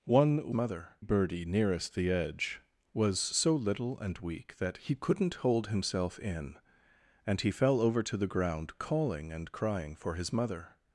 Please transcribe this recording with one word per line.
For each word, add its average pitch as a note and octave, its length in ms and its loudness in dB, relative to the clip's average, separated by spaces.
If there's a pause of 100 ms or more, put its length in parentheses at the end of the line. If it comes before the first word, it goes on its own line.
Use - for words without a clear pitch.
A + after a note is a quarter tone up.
One D3 500 4
mother A2+ 480 -4
birdie F#2 480 0
nearest F#2+ 480 0
the F2+ 160 2
edge E2 500 -2 (320)
was G#2 260 2
so - 360 2
little A#2+ 440 -2
and F#2+ 200 -4
weak - 380 -8
that F2+ 200 -2
he - 180 -2
couldn't - 460 0
hold A#2 280 2
himself F#2 500 -2
in, E2 400 -6 (680)
and G2+ 160 0
he G#2 100 2
fell C3 300 2
over A#2 220 2
to G#2+ 160 -4
the G2+ 80 0
ground E2+ 500 -2
calling F2+ 560 -4
and E2 180 -8
crying F#2 440 -4
for E2 200 -6
his F2 160 -4
mother. A2 440 -4 (200)